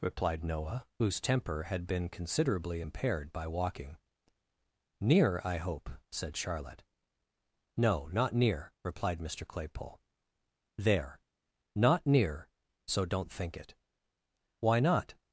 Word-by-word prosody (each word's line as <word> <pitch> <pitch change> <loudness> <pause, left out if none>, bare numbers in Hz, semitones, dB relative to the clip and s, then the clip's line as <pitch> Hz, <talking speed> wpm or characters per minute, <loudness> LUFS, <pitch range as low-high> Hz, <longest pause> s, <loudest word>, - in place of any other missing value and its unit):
replied 80 0 -1
Noah, 80 +9 -4
whose 105 -6 +1
temper 90 -13 0
had 90 0 -4
been 90 -1 -2
considerably 85 - -1
impaired 75 -1 -3
by 80 -2 -6
walking. 85 -3 -4 1.0
"Near, 90 - +6
I 90 -2 -1
hope," 80 -2 -6 0.2
said - - -5
Charlotte. - - -5 0.9
"No, 100 -11 +3
not 115 +9 +1
near," 115 -9 +2
replied 85 -1 -3
Mister 80 0 -6
Claypole. - - -10 0.8
"There! - - +2 0.5
Not 155 +10 +5
near; 120 - +4 0.4
so 95 - +2
don't 95 -1 -3
think 85 -2 -6
it." - - -14 0.9
"Why 115 +1 +5
not?" 165 +9 +3
90 Hz, 115 wpm, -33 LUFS, 80-115 Hz, 1.0 s, Near